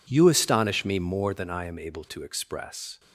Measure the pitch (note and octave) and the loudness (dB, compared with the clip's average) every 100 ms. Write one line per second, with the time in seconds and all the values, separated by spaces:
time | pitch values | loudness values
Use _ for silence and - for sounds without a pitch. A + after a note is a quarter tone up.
0 | - C3+ F3 D3+ - A#2 G#2+ G2 G2+ G2 | 0 6 8 6 2 2 2 0 -2 -2
1 | F2+ G2 G2+ G2 F2+ F2 F2 E2+ D#2+ D#2+ | -2 -2 -2 -4 -6 -6 -6 -8 -10 -10
2 | D#2 - D2 - - D2+ - - - - | -12 -12 -10 -10 -8 -10 -10 -12 -14 -16
3 | _ | _